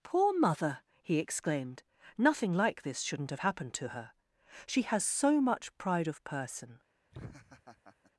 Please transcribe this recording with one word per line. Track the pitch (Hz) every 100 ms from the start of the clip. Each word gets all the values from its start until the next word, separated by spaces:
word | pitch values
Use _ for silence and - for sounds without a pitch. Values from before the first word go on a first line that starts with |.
"Poor | - 349 403 381
mother!" | 233 156 311 - _ _
he | - 160
exclaimed; | 151 - - 147 127 131 _ _ - -
"nothing | 262 - 208
like | 175 214 -
this | 143 131
shouldn't | - 147 139
have | 143
happened | 190 190 131
to | - 127
her. | 123 113 _ _ _ _ - -
She | 269
has | - 214
so | - - 277 294
much | 254 220 - _
pride | 190 175 165
of | 143
person. | - 139 127 - 120 117 _ _ _ - - 135 - - 120 120 202 _ _